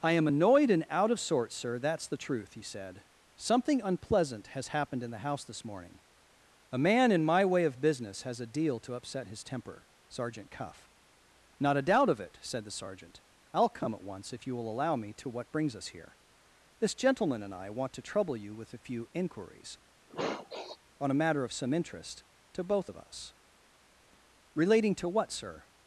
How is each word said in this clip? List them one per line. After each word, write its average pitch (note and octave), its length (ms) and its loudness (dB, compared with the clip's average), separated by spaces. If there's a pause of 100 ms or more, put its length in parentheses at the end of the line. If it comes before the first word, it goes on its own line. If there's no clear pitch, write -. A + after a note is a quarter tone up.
"I E3 100 4
am E3 140 6
annoyed G#3+ 460 6
and E3 180 6
out G3 220 2
of A#3 80 2
sorts, B2 360 0
sir, A#2+ 220 -4
that's D3+ 300 -2
the C#3+ 100 -4
truth," A2+ 360 -4
he A2+ 80 -14
said. F#2+ 420 -12 (320)
"Something B3+ 460 2
unpleasant F3 640 0
has - 220 -8
happened C#3+ 340 -2
in A#2+ 80 -8
the A2 140 -10
house C#3+ 180 -4
this - 220 -14
morning. F2+ 340 -12 (720)
A B2+ 60 -2
man A3 340 6
in D#3+ 140 4
my F3 180 6
way F3+ 200 4
of B2+ 180 0
business B2+ 400 0
has B2 180 -6
a B2 60 -6
deal B2+ 360 0
to B2 120 -10
upset B2 320 -8
his G#2 180 -14
temper, - 440 -10 (200)
Sergeant A2+ 440 -8
Cuff." - 400 -12 (680)
"Not C#3+ 180 4
a C#3 40 4
doubt G#3 280 6
of A#2 100 2
it," F2 220 -14
said A2+ 220 -6
the G#2 80 -12
Sergeant. F#2+ 500 -12 (340)
"I'll A3 140 6
come A#2 240 -4
at F#2+ 100 -12
once, G2 280 -10
if B2 140 -12
you B2+ 100 -4
will A2+ 140 -6
allow C#3 260 0
me, G#2+ 180 -6
to - 160 -10
what A#2+ 220 -8
brings D#3 240 0
us F2+ 120 -12
here. - 280 -16 (640)
This - 160 0
gentleman F#3+ 480 2
and G2 120 -10
I F#2+ 180 -10
want C3 220 -4
to B2+ 100 -12
trouble F3 340 -2
you G#2 160 -10
with A2+ 220 -14
a - 80 -18
few A#2 300 -8
inquiries, - 680 -8 (1200)
on C#3 80 0
a C#3 120 2
matter D#3 220 2
of A#2 100 -6
some C3 200 -2
interest D3+ 500 -6 (300)
to F#3 100 -6
both F#3 280 0
of F2+ 80 -14
us." - 380 -16 (1200)
"Relating G#3 400 6
to F3 120 -4
what, G3+ 220 0
sir?" E2 360 -10 (200)